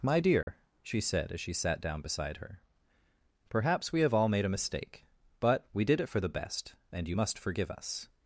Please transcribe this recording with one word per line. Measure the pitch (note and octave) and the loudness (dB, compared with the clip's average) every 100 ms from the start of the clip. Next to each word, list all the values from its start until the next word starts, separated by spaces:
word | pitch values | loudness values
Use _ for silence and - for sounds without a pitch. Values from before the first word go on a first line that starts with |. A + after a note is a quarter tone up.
"My | C3+ E3 | 2 4
dear," | F3+ C3 - - _ _ | 4 4 2 -10 _ _
she | - A2 | -4 -4
said | - F2+ D2+ | 0 -2 -2
as | F2 | -6
she | - | -6
sat | F2 F2+ D#2+ | -4 -2 -2
down | D#2+ D#2 | -4 -6
beside | - - D2+ D2+ | -6 -6 -6 -8
her, | - F#2 _ _ _ _ _ _ _ _ _ | -12 -16 _ _ _ _ _ _ _ _ _
"perhaps | A2+ C3 F3+ - | 0 2 0 0
we | E3 | 2
have | D#3 | 4
all | A2 A2 | 4 4
made | G2+ | 4
a | G2 | 2
mistake, | F#2+ - - - - _ _ _ _ | -2 -4 -6 -8 -16 _ _ _ _
but | A#2 C3 _ | 2 2 _
we | G2+ | 0
did | G#2+ D#3 | 4 2
it | - | 2
for | G#2+ | 0
the | F2 | 0
best, | D2 - - - - _ | -4 -6 -8 -10 -20 _
and | F2 E2 | -8 -2
you | |
must | F#2 G#2+ - | 0 -2 -2
forgive | G2 F#2 F2 | -4 -2 -4
us." | - - - - _ | -6 -10 -10 -12 _